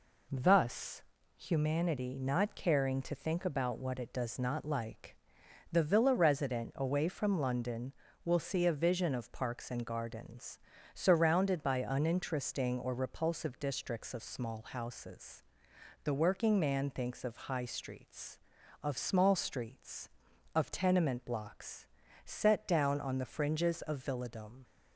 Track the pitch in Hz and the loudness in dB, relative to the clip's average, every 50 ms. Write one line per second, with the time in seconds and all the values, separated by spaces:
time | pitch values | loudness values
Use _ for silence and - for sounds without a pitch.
0 | _ _ _ _ _ - 139 131 127 175 196 185 120 120 - - - - - - | _ _ _ _ _ -8 -8 2 6 6 6 8 6 2 -4 -8 -10 -12 -12 -14
1 | - - _ _ _ _ _ _ - - 170 151 151 156 156 165 175 175 151 - | -18 -20 _ _ _ _ _ _ -4 0 0 2 2 2 2 0 0 0 0 -2
2 | 127 123 135 139 131 131 139 165 202 214 - - - 175 151 139 135 135 131 135 | -2 -4 -4 -2 -2 0 2 0 0 0 -4 -2 0 2 4 4 2 2 0 -2
3 | 131 - 147 - - 156 160 175 - 185 135 139 127 123 120 - 127 127 131 131 | -2 -4 -8 -4 -2 -2 -2 0 -2 -2 -2 0 -2 -2 -2 -4 -4 -4 -4 -4
4 | 123 - - 131 123 113 - - 123 123 139 151 - 147 151 127 113 113 - - | -6 -6 -4 -4 -4 -4 -2 -2 -2 -2 -2 -2 -2 -2 -2 -2 -2 -6 -10 -14
5 | - - - _ _ _ _ - - - - - - - - 170 156 151 185 220 | -18 -20 -20 _ _ _ _ -20 -20 -20 -20 -20 -14 0 0 0 2 4 4 4
6 | 240 269 262 202 170 151 143 - 151 120 123 117 117 - - - 139 127 135 143 | 4 4 4 6 4 4 4 2 0 -2 -2 -4 -4 -6 -4 -4 -2 0 2 2
7 | 151 175 - - 214 202 202 170 143 127 123 123 117 120 117 113 123 131 - - | 0 0 -2 -2 0 0 2 2 0 0 0 0 -2 -2 -4 -4 -6 -8 -10 -14
8 | - - - _ - 170 175 170 - - - 180 175 175 156 139 160 175 185 175 | -20 -20 -20 _ -2 0 0 0 0 0 0 2 2 2 2 4 2 2 4 4
9 | 185 156 135 123 113 - - - 131 120 120 - - - 123 120 117 - 117 117 | 2 2 0 0 -4 -6 -4 -2 -2 -2 -2 -6 -8 -4 -4 -4 -2 -2 -2 -4
10 | 117 117 113 110 107 - 113 120 - - - _ - - - - - - - - | -4 -4 -6 -8 -10 -10 -14 -14 -14 -14 -16 _ -20 -20 -20 -20 -20 -20 -14 0
11 | - 190 175 160 165 160 165 185 196 190 185 160 - 139 131 127 117 110 135 135 | 4 4 6 6 6 4 4 4 2 2 0 0 0 0 0 0 0 0 0 2
12 | 151 160 170 180 - - 170 143 - - - - 127 123 123 123 - 127 127 120 | 2 2 2 0 0 -2 -2 -2 -2 -2 -2 0 0 0 0 0 -2 -2 -2 -2
13 | 131 - - - 160 165 165 - - 143 123 _ - 139 135 - - - 120 110 | -4 -4 -2 -2 -2 0 0 -2 -4 -6 -6 _ -4 -4 -4 -4 -4 -6 -6 -6
14 | - - - 117 - - - - 123 117 113 110 - - - 127 117 120 - - | -6 -8 -10 -10 -10 -10 -6 -6 -4 -4 -4 -6 -10 -8 -6 -6 -6 -6 -8 -10
15 | - - 98 110 - - - - _ _ _ _ _ _ - - - - - _ | -14 -14 -14 -14 -18 -20 -20 -20 _ _ _ _ _ _ -20 -20 -20 -20 -20 _
16 | _ 151 143 139 160 175 190 - 226 220 214 196 160 139 139 135 139 143 - - | _ -2 2 4 4 2 4 2 2 4 4 4 4 4 2 2 0 -2 -2 -2
17 | 123 123 123 - - 120 - - - - 135 127 123 120 - - - - 104 98 | -2 -2 -4 -4 -6 -6 -6 -8 -6 -4 -2 -2 -2 -4 -8 -10 -10 -10 -14 -14
18 | - _ - - - - - _ _ _ _ _ - - - _ - 147 131 - | -16 _ -16 -16 -14 -14 -16 _ _ _ _ _ -20 -20 -18 _ -4 -4 -4 -2
19 | - - - 180 185 196 196 - - - - 135 117 110 127 - - - - - | -2 2 4 6 6 6 4 4 0 -4 -4 -4 -6 -6 -10 -16 -18 -14 -14 -14
20 | - - - - _ _ _ _ _ - _ 165 147 - - - 185 185 185 180 | -14 -16 -20 -20 _ _ _ _ _ -2 _ 0 0 0 -2 0 2 4 4 4
21 | 165 143 123 123 _ - 120 110 107 104 - _ - - - - - _ - _ | 4 2 0 -2 _ -4 -4 -4 -4 -8 -14 _ -16 -16 -16 -16 -18 _ -20 _
22 | _ - - - - - - - - 208 214 - - - 175 156 143 139 143 147 | _ -20 -20 -20 -16 -14 -8 2 4 4 4 4 2 2 2 4 4 2 2 0
23 | - 135 131 131 127 - - - 147 147 156 151 170 170 165 - - - 156 131 | 0 -2 -2 -2 -2 -4 -2 -2 0 0 2 2 2 0 0 -2 -4 -4 -4 -2
24 | - - 131 123 123 120 - 110 107 107 120 131 127 _ _ _ _ _ _ | -2 -4 -4 -2 -4 -6 -8 -10 -10 -12 -14 -18 -20 _ _ _ _ _ _